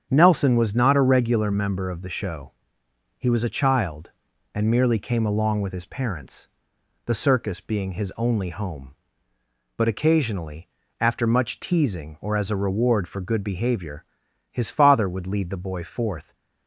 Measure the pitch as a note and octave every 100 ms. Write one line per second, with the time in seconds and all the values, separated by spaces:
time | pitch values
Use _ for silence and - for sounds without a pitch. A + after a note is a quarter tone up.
0 | _ C#3 F3 E3 C#3 A#2+ A2+ G#2+ B2 C#3+
1 | C3 C3 A#2 A#2 G#2+ G2+ G2+ F#2+ F#2 F2
2 | F2+ - F#2+ D#2+ C2+ _ _ _ _ _
3 | _ _ B2 A#2+ A2+ - C#3 C3 F2+ D2+
4 | D#2 _ _ _ _ G#2 G#2+ A#2+ B2+ A2+
5 | - A#2+ A2 G#2 G#2+ G#2+ G2 F#2 - -
6 | B2+ E2 C2 - - _ _ _ _ _
7 | - A#2 C#3+ B2+ - F#2 - G#2+ F#2+ F2
8 | G2 - A#2+ A2+ F#2 F#2 G2 D2+ C2+ -
9 | _ _ _ _ _ _ _ - A2+ G#2+
10 | D#3 E3 A2+ G2 D#2+ D#2 - _ _ _
11 | A#2 - A2+ A#2+ B2 - - F3 C#3 F2+
12 | D2+ D2+ G#2 G#2 G2+ G2+ G2 G2 B2 A2
13 | F#2 G2+ F#2 A2+ G2+ F2+ A#2+ A2+ E2 D2
14 | _ _ _ _ _ - A#2 - C#3+ C3
15 | G2 F#2 F2+ G2+ F2+ F2+ F#2 F#2 E2+ -
16 | A#2 D#2+ - _ _ _